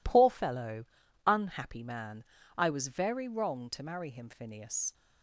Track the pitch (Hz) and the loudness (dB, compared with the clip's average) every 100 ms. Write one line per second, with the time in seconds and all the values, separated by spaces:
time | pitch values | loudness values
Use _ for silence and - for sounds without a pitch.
0 | - 247 254 - 156 123 117 110 117 _ | 8 8 8 6 -4 -4 -6 -10 -12 _
1 | _ _ - 208 196 - 131 117 117 117 | _ _ 2 2 0 -8 -10 -10 -10 -8
2 | 107 107 - - - - 175 143 135 151 | -10 -12 -16 -20 -14 0 0 0 -4 -2
3 | 196 254 254 220 202 131 120 - 147 175 | -2 -2 -6 -4 -4 -4 -8 -10 -8 -8
4 | 160 120 117 - 117 107 101 - 107 - | -8 -10 -14 -12 -12 -12 -8 -4 -4 -6
5 | _ _ | _ _